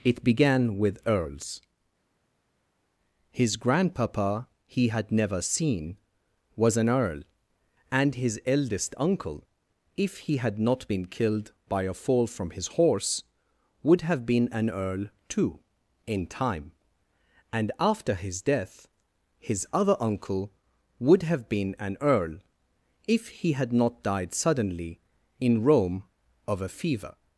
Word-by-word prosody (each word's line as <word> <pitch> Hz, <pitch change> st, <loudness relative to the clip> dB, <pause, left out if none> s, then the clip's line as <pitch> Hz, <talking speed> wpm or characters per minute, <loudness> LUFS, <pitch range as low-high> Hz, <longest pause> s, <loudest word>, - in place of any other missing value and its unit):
It 125 Hz, -1 st, +2 dB
began 125 Hz, -3 st, +4 dB
with 105 Hz, -1 st, +1 dB
earls: 95 Hz, -11 st, -2 dB, 1.7 s
his 115 Hz, -5 st, +1 dB
grandpapa, 115 Hz, -, 0 dB, 0.2 s
he 125 Hz, -2 st, +2 dB
had 110 Hz, -1 st, -3 dB
never 105 Hz, -4 st, +1 dB
seen, 95 Hz, -, -1 dB, 0.6 s
was 115 Hz, +1 st, +4 dB
an 115 Hz, +1 st, +3 dB
earl; 110 Hz, -, +1 dB, 0.7 s
and 135 Hz, +2 st, +3 dB
his 125 Hz, -3 st, -2 dB
eldest 130 Hz, -8 st, 0 dB
uncle, 155 Hz, -, -2 dB, 0.5 s
if 195 Hz, 0 st, -2 dB
he 150 Hz, -3 st, +1 dB
had 115 Hz, -4 st, -2 dB
not 125 Hz, +4 st, +1 dB
been 95 Hz, -4 st, -2 dB
killed 105 Hz, +2 st, -2 dB, 0.2 s
by 95 Hz, -1 st, 0 dB
a 95 Hz, -1 st, -4 dB
fall 120 Hz, +4 st, +2 dB
from 95 Hz, -6 st, -7 dB
his 90 Hz, 0 st, -5 dB
horse, 170 Hz, -1 st, +3 dB, 0.6 s
would 175 Hz, +1 st, +6 dB
have 160 Hz, -7 st, -1 dB
been 120 Hz, 0 st, +3 dB
an 110 Hz, -1 st, 0 dB
earl, 95 Hz, -1 st, -4 dB, 0.2 s
too, -, -, -1 dB, 0.4 s
in 100 Hz, -6 st, -3 dB
time; 75 Hz, -2 st, -4 dB, 0.8 s
and 110 Hz, -2 st, -1 dB
after 210 Hz, -, +1 dB
his 95 Hz, -1 st, -7 dB
death, 140 Hz, -8 st, -2 dB, 0.5 s
his 95 Hz, -5 st, -3 dB
other 200 Hz, 0 st, +4 dB
uncle 100 Hz, -2 st, -3 dB, 0.5 s
would 170 Hz, +10 st, +7 dB
have 160 Hz, -9 st, -2 dB
been 100 Hz, -3 st, -2 dB
an 100 Hz, -1 st, -6 dB
earl, 85 Hz, -, +2 dB, 0.7 s
if 230 Hz, +1 st, +2 dB
he 195 Hz, -9 st, -1 dB
had 130 Hz, -3 st, -2 dB
not 120 Hz, 0 st, +2 dB
died 100 Hz, -4 st, -2 dB
suddenly, 95 Hz, -, 0 dB, 0.4 s
in 120 Hz, -3 st, +3 dB
Rome, 95 Hz, -10 st, +4 dB, 0.5 s
of 100 Hz, -2 st, -1 dB
a 95 Hz, -1 st, -6 dB
fever. 140 Hz, -, -4 dB
115 Hz, 130 wpm, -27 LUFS, 100-130 Hz, 1.7 s, would